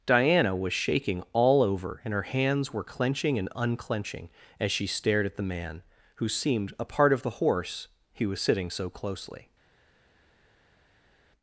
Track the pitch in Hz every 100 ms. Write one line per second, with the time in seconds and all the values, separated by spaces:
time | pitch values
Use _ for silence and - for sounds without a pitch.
0 | - 123 135 175 113 92 92 - - 151
1 | - 90 - 117 123 139 107 95 90 -
2 | 110 104 - 131 135 143 135 110 - -
3 | 127 139 156 123 92 - 120 117 - 110
4 | 101 - 85 _ - _ 104 - 101 -
5 | 110 107 101 - 95 90 82 80 - _
6 | _ - 110 - 151 117 98 - 120 -
7 | 143 131 127 - 160 92 - - - _
8 | _ - 104 98 - 104 87 - 92 -
9 | 101 98 - - - _ _ _ _ _
10 | _ _ _ _ _ _ _ _ _ _
11 | _ _ _ _